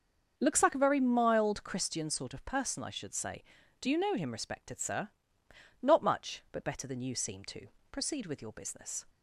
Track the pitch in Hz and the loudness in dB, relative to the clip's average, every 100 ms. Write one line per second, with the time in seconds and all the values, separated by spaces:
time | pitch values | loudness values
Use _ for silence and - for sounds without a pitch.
0 | _ _ _ _ 277 - 370 269 277 285 | _ _ _ _ 2 6 4 6 4 6
1 | 254 240 233 226 214 208 - 190 - 165 | 4 4 6 6 4 0 -6 -4 -2 -2
2 | 156 - 127 135 - 269 254 - 104 - | -4 -4 -6 -8 -4 -2 -2 -4 -6 -8
3 | 98 - 98 92 - - _ _ 247 320 | -8 -6 -6 -8 -14 -20 _ _ 0 2
4 | 415 294 135 110 - 95 - 123 - 104 | 2 0 -2 -4 -6 -8 -10 -8 -4 -4
5 | 180 _ _ _ _ - - _ 254 311 | -4 _ _ _ _ -20 -20 _ 4 6
6 | 190 123 - - _ 151 - 135 131 127 | 6 0 -4 -12 _ -6 -6 -6 -8 -6
7 | 127 120 - 98 98 - - _ _ - | -4 -4 -6 -8 -12 -14 -16 _ _ -6
8 | 269 294 185 139 110 - - - - - | -4 -4 -6 -8 -8 -10 -12 -12 -10 -10
9 | - _ | -10 _